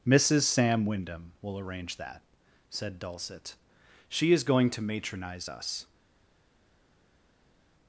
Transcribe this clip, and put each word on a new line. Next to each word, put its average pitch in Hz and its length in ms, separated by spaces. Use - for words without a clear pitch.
"Missus 139 440
Sam 117 400
Wyndham 85 460
will 98 160
arrange 90 380
that," 65 260
said 101 260
Dulcet. 90 580
"She 160 220
is 160 120
going 127 280
to 113 100
matronize 98 680
us." - 420